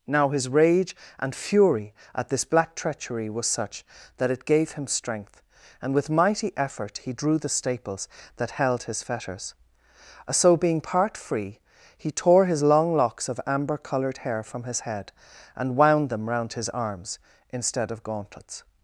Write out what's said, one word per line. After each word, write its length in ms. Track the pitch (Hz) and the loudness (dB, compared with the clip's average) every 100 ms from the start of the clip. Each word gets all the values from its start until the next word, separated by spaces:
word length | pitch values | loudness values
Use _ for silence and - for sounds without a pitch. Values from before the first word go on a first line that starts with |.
| - | 0
Now 220 | 147 139 | 2 2
his 200 | 143 127 | 0 2
rage 460 | 143 165 175 185 - - - | 4 6 6 2 -6 -20 -8
and 160 | 135 | -8
fury 580 | - - 202 196 113 104 _ - | -6 0 4 6 4 -4 _ -10
at 140 | - 123 | -8 -4
this 140 | 135 | -4
black 320 | - 160 160 | 2 2 2
treachery 540 | - 165 143 - 120 110 | -6 -8 -8 -8 -6 -4
was 160 | 110 | -4
such 400 | 113 - 104 - _ - - _ | -2 -2 -4 -8 _ -20 -20 _
that 140 | 127 | -2
it 140 | 127 | -2
gave 260 | - 156 160 | 2 2 2
him 160 | - 135 | -6 -6
strength, 560 | - - 107 101 _ _ _ - _ | -6 -4 -8 -10 _ _ _ -20 _
and 140 | 131 | -2
with 160 | 135 139 | 0 2
mighty 440 | 156 185 208 214 - | 2 2 2 -4 -4
effort 420 | 139 - 104 - | -4 -4 -10 -8
he 140 | - | -10
drew 240 | 123 151 156 | -4 0 0
the 120 | 147 | 0
staples 580 | - 131 123 - 98 - - - - | -4 -4 -6 -6 -10 -10 -14 -20 -8
that 140 | 120 | -8
held 320 | - 131 123 | 0 0 0
his 200 | - 110 | -4 -8
fetters; 500 | - 117 - 95 - - _ _ _ _ - - - | -6 -8 -8 -12 -14 -16 _ _ _ _ -20 -18 -4
so 260 | 247 180 170 | 4 6 6
being 240 | 175 160 | 2 0
part 340 | - 180 208 | 0 0 0
free 440 | - - 123 98 107 _ _ _ | -2 -6 -4 -4 -12 _ _ _
he 140 | _ 156 | _ -8
tore 360 | - 180 180 | 0 6 6
his 180 | 185 156 | 6 2
long 320 | 147 151 170 | 6 6 4
locks 340 | 160 120 - - | 2 0 -2 -8
of 100 | 120 | -6
amber 320 | - 139 143 151 | -2 -2 -2 -6
coloured 420 | - 135 131 127 | -4 -4 -4 -6
hair 220 | 135 110 | -6 -6
from 220 | 110 123 | -6 -12
his 180 | 120 120 | -8 -8
head 300 | - 104 95 _ - - - | -6 -10 -10 _ -20 -20 -18
and 220 | - 131 127 | -6 -4 4
wound 320 | 151 151 143 | 6 6 2
them 200 | 110 110 | -4 -4
round 240 | 120 113 | -4 -4
his 160 | 120 107 | -6 -6
arms 520 | 123 113 95 87 - _ _ _ | -4 -6 -6 -12 -16 _ _ _
instead 420 | 127 - 131 107 | -8 -4 -4 -4
of 100 | 113 | -6
gauntlets. 640 | - 107 101 - - - _ _ | -6 -8 -8 -18 -18 -18 _ _